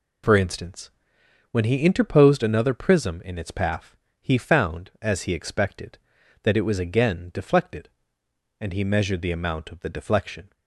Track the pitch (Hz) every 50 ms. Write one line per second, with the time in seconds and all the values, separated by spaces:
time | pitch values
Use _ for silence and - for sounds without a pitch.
0 | _ _ _ _ - 113 107 98 95 90 - - 90 87 - - - - _ _
1 | _ _ _ _ _ _ _ _ _ _ - 120 110 113 135 131 143 175 190 -
2 | 233 - - 151 143 143 143 - 113 110 110 113 113 135 123 _ - - 190 165
3 | - 95 80 87 95 92 90 85 82 - - - 95 82 78 78 - - _ _
4 | _ _ _ _ _ - 135 120 - - 170 147 110 82 - 85 92 - _ _
5 | - 110 101 90 - - 87 76 - - - - 101 - _ - - - - _
6 | _ _ _ _ _ _ _ _ _ 110 98 110 98 110 104 92 90 87 87 113
7 | 123 117 90 87 87 87 _ 98 - - - 180 - _ - - - _ _ _
8 | _ _ _ _ _ _ _ _ _ _ _ _ 107 101 87 101 101 98 101 104
9 | 101 95 98 87 87 90 85 82 85 85 80 80 78 - 85 82 - 80 - 78
10 | - - 110 104 - - - - 98 _ _ _ _